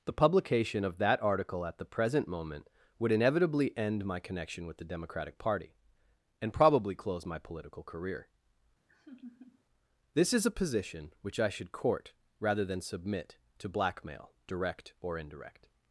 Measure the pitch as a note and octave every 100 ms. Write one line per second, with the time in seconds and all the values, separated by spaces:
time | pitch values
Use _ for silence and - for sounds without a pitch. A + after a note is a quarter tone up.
0 | - - D3+ F#3 - A#2+ A2 A2 G2 F2+
1 | G#2 B2+ G#2+ G2 F#2+ F2+ E2+ - F#2 -
2 | A2+ C#3+ - F2 D#2+ D2 - _ _ _
3 | A2+ A2 A#2+ D#3 F3 D3 C#3 - G#2+ G#2+
4 | G2 F2+ - F#2 D#2+ - E2+ - E2 E2+
5 | E2 - D2+ - A2+ G2+ D#2 _ _ _
6 | _ _ _ _ A2+ - D#3 C#3 G2+ F#2
7 | G#2 F2 F2 D#2+ - E2 D2 - - E2
8 | F#2+ D#2+ - _ _ _ _ _ _ _
9 | - B3+ B3 _ - _ _ _ _ _
10 | _ C#3+ F3+ A#3+ A#3 - F3+ A2+ - D#2+
11 | D2 _ G2+ - G#2+ - F#2+ - B2+ F#2+
12 | - _ _ _ G#2+ G#2 F#2+ F#2 - F#2
13 | F2+ G2 - - _ _ G2+ G2+ F#2+ -
14 | - C#2 - _ - F#2 F#2 - - _
15 | F2+ E2 D2+ D2 - _ _ _ _